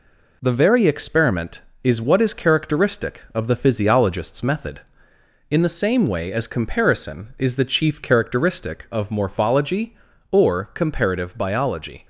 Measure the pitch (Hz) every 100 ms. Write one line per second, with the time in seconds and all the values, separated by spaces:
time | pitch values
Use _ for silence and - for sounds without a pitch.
0 | _ _ _ _ 123 120 170 240 190 -
1 | - 160 151 90 82 - - _ 127 113
2 | 113 190 220 - 170 156 - 151 202 -
3 | 76 - - 113 113 120 139 113 101 123
4 | 104 90 - - 123 151 80 71 _ _
5 | _ _ _ _ _ 156 175 - 208 254
6 | 156 85 87 110 - 123 113 - 214 117
7 | - 73 101 - 135 123 127 - 156 147
8 | - 120 110 123 170 - - 82 - 110
9 | 101 104 98 - 107 135 143 190 226 _
10 | _ _ _ 196 143 87 104 - 160 -
11 | 107 90 90 113 98 110 135 82 78 62